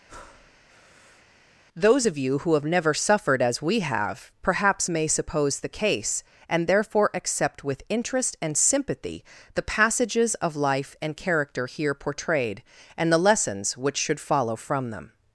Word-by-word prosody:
Those 225 +9 +5
of 215 -10 0
you 135 +1 -1
who 160 +1 +2
have 145 - -1
never 160 -2 +2
suffered 145 -12 +3
as 120 +1 0
we 180 +10 +1
have, 105 - -4
perhaps 195 0 +2
may 160 -2 -1
suppose 150 -3 0
the 150 - -7
case, 210 +8 -1 0.3
and 170 0 0
therefore 210 +2 +3
accept 165 -4 -2
with 140 -1 -5
interest 250 +3 -1
and 155 -3 -4
sympathy 275 - +2 0.3
the - - -2
passages 230 +1 +2
of 170 -3 -4
life 135 -1 -1
and 155 -1 -4
character 145 -7 -2
here 140 +3 -3
portrayed 125 -6 -3 0.3
and 165 0 0
the 165 - +7
lessons 185 - +2
which 140 +3 -3
should 155 -1 0
follow 135 -9 -1
from 130 0 -4
them. 110 +1 -14
155 Hz, 150 wpm, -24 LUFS, 140-200 Hz, 0.3 s, the